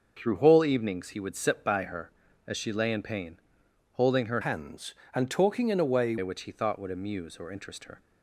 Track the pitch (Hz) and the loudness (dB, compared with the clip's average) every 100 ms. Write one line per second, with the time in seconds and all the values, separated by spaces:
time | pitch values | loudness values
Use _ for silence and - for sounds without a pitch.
0 | _ - 120 92 147 160 156 131 110 90 | _ -4 -2 6 10 10 8 2 0 -4
1 | - 110 95 - - - 107 101 90 87 | -6 -8 -6 -2 -2 0 0 0 -2 -8
2 | 82 _ _ _ - 104 117 104 113 110 | -12 _ _ _ -10 -6 -4 -2 -2 -2
3 | 98 107 82 85 _ _ _ _ _ - | -4 -8 -8 -16 _ _ _ _ _ 2
4 | 127 131 113 120 98 95 73 - - - | 2 2 0 -4 -2 -6 -8 -14 -16 -18
5 | - 131 127 - 196 208 240 196 151 127 | -8 -4 -2 2 2 2 0 2 2 2
6 | 120 110 92 90 - - 110 95 95 92 | 2 0 -4 -6 -12 -4 -4 -4 -8 -6
7 | 101 101 82 - 85 98 - - - - | -6 -6 -8 -12 -12 -12 -12 -16 -18 -20
8 | _ _ | _ _